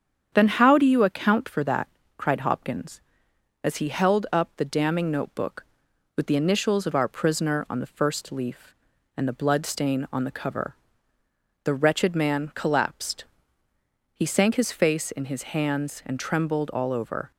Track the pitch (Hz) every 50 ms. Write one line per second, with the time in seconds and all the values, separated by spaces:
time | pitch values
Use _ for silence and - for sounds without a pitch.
0 | _ _ _ _ _ _ _ 208 208 214 - - 240 262 285 302 285 262 262 254
1 | 214 185 _ - - 214 208 - - - - - 147 139 127 - - _ _ _
2 | _ _ _ - - 156 139 - 131 127 123 - _ - 127 - - - - -
3 | _ _ _ _ _ _ _ _ _ _ _ _ - 147 - - 151 147 - -
4 | 185 185 202 214 202 - - 170 175 _ _ - 143 143 - 151 151 156 170 170
5 | 170 165 151 143 - - _ - - - _ - - _ _ _ _ _ _ _
6 | _ _ _ - 147 - 147 143 151 175 196 - - 226 202 202 196 165 147 139
7 | 127 113 - - - 160 156 - 160 151 151 151 - - - 127 - - _ -
8 | 147 147 147 - - - 139 135 127 120 123 - - - _ _ _ _ _ _
9 | _ _ _ - 135 131 120 - 139 143 143 147 160 - - - 147 139 135 131
10 | 143 - - 131 127 135 _ - - 139 - - - - - _ _ _ _ _
11 | _ _ _ _ _ _ _ _ _ _ _ _ _ 147 143 131 147 151 156 -
12 | - 185 170 160 151 147 147 143 147 151 _ - - 156 147 135 113 - - _
13 | - - - - - _ _ _ _ _ _ _ _ _ _ _ _ _ _ _
14 | _ _ _ _ 170 156 - - 196 220 220 - 233 - - - 175 160 156 160
15 | - - - 135 139 131 139 123 - - - 156 151 147 143 143 147 147 - -
16 | - - 135 127 - - 175 160 160 151 156 151 151 143 - 127 127 127 127 120
17 | 110 - - - - - _